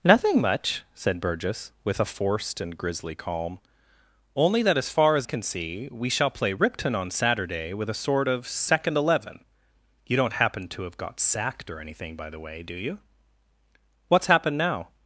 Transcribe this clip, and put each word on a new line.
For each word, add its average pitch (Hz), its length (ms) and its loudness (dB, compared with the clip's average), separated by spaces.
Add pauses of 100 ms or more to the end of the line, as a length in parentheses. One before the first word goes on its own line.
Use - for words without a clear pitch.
"Nothing 240 380 6
much," - 420 0 (120)
said 90 260 0
Burgess, 87 520 -2 (100)
with 101 160 0
a 107 60 4
forced - 540 -2
and 85 180 -6
grisly 85 360 -4
calm. 85 460 -6 (760)
"Only 196 280 4
that, 185 140 4
as 131 120 -2
far 156 260 6
as 131 120 0
can 120 180 -4
see, 90 500 -6
we 120 160 -4
shall 139 220 2
play 101 240 0
Ripton 147 400 2
on 92 160 -2
Saturday 90 640 0
with 107 160 -2
a 110 40 -4
sort 135 340 0
of 127 200 -2
second - 480 -6
eleven. 147 480 -2 (600)
You 123 120 0
don't 123 160 0
happen 104 340 0
to - 160 -8
have 87 140 -10
got - 220 -8
sacked - 480 -4
or 78 120 -8
anything, 80 360 -12
by 78 140 -8
the 78 100 -12
way, 80 220 -12
do 85 140 -10
you?" 131 240 -6 (1080)
"What's 180 200 6
happened 156 300 6
now?" 151 320 -2 (160)